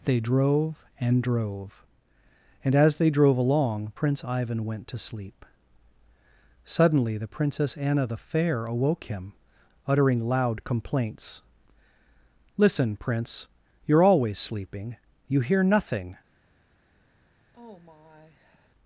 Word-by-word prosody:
They 130 -4 +2
drove 140 +6 +1 0.2
and 125 -1 +2
drove, 105 -5 -4 0.8
and 135 0 +2
as 150 +1 +6
they 160 0 +3
drove 145 -3 +5
along 125 -5 0
Prince 145 -2 -2
Ivan 125 -3 -4
went 110 -2 -8
to 120 - -8
sleep. 105 -3 -7 1.2
Suddenly 145 -10 +3
the 110 +1 -7
Princess 145 +3 -2
Anna 140 -1 0
the 115 0 -7
Fair 160 -5 -2
awoke 135 +8 -1
him, 100 -3 -10 0.5
uttering 135 -4 +2
loud 125 -3 -1
complaints 120 -1 -4 1.1
"Listen, 145 - +3
Prince, 115 +3 -4 0.4
you're 155 +3 +6
always 130 - +5
sleeping, 105 +2 -6 0.3
you 140 0 +1
hear 190 +10 +2
nothing! 180 - 0
125 Hz, 105 wpm, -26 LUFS, 110-145 Hz, 1.2 s, as